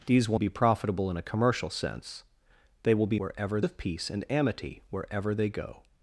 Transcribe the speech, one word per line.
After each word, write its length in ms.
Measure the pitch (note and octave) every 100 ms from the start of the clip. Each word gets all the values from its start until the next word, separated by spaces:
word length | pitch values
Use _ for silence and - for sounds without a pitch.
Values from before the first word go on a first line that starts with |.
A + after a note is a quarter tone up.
These 220 | - B2+ A2
will 120 |
be 160 | G#2+ -
profitable 600 | - A#2 A2+ G#2+ G2 F#2+
in 80 | F2
a 40 |
commercial 480 | - G#2+ A#2+ A#2 D#2
sense; 540 | - C#2+ A#1 - - - _ _ _ _ _
they 120 | -
will 120 | G#2+ G#2+
be 140 | G#2+
wherever 420 | F#2+ - G2+ G#2+
of 140 | F3+ -
peace 340 | G2 E2 -
and 120 | G#2 -
amity 540 | D3 C3+ - C#2 - _
wherever 420 | F#2+ - G2+ G#2
they 160 | G#2+ G#2
go. 320 | G2+ - - _ _